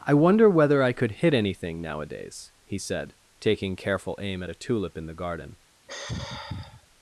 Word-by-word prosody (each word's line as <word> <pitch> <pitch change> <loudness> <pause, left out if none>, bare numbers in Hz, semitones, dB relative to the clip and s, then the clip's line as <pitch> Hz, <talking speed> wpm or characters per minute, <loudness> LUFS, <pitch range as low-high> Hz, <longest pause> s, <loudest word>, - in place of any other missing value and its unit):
"I 140 - +2
wonder 185 +9 +8
whether 145 -6 +5
I 125 -1 +3
could 125 -2 -1
hit 165 +10 +2
anything 90 -8 -1
nowadays," 75 -2 -10
he - - -7
said, - - -6 0.3
taking 100 -3 -1
careful 95 +1 -4
aim 95 -2 -6
at 85 - -9
a 85 - -9
tulip 105 -9 -4
in 80 0 -10
the 80 - -13
garden. 85 -2 -9
100 Hz, 160 wpm, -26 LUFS, 85-140 Hz, 0.3 s, wonder